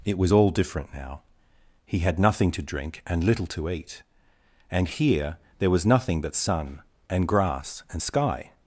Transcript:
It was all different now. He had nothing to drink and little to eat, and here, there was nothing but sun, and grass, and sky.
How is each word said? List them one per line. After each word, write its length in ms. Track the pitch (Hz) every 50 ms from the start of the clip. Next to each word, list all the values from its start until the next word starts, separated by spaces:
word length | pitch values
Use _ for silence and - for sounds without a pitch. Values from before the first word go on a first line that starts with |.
| -
It 140 | 104 98
was 160 | 90 95 85
all 180 | 101 104 104 98
different 440 | 87 - 90 - - 78 69 - -
now. 280 | 71 67 65 69 73 _ _ _ _ _ _ _ _ _ _ _ _ _
He 160 | - - 92
had 180 | 82 95 80 85
nothing 320 | 98 107 104 - 104 87
to 100 | - -
drink 400 | 73 - - 69 69 82 - - _
and 180 | - 90 85 82
little 220 | 104 117 - 92 80
to 200 | - - 76 82
eat, 340 | 90 80 - - - - - _ _ _ _ _ _ _ _ _ _ _ _ _
and 180 | 90 90 92 -
here, 500 | - - 156 147 101 76 71 73 85 - _ _ _ _
there 120 | 98 92
was 140 | 90 87 82
nothing 360 | 110 127 123 - - 87 80
but 140 | 73 78 -
sun, 480 | - - - 92 80 78 69 69 73 _ _ _ _ _ -
and 180 | 92 92 90
grass, 560 | 82 104 101 95 87 69 67 67 - - - - _
and 120 | - 85
sky. 520 | - - - 143 143 127 71 62 - - _ _ _